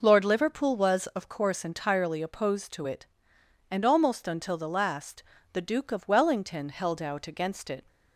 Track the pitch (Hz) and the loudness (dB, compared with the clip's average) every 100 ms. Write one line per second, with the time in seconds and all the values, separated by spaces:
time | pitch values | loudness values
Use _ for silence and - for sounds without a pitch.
0 | 220 208 196 220 302 - 285 240 190 185 | 8 6 6 2 2 0 -2 2 2 2
1 | - 185 - - 202 180 165 170 214 190 | -2 -10 -10 -2 -2 0 -6 -4 0 0
2 | 175 160 160 - 208 202 - - 139 - | 0 -4 -6 -2 -2 -2 -6 -8 -8 -8
3 | - _ _ _ _ _ _ 190 226 320 | -14 _ _ _ _ _ _ 0 4 4
4 | 302 226 - 165 175 170 160 185 202 147 | 4 0 -6 -6 -4 -4 -2 -2 -2 -4
5 | - - _ - _ 185 175 240 - 202 | -10 -20 _ -20 _ -8 -2 -4 -2 -6
6 | - 208 330 233 190 160 143 - 180 165 | 2 4 4 2 -4 -8 -8 -4 -4 -2
7 | 156 143 - 151 180 190 - 135 _ _ | -6 -8 -10 -6 -6 -6 -10 -12 _ _
8 | _ | _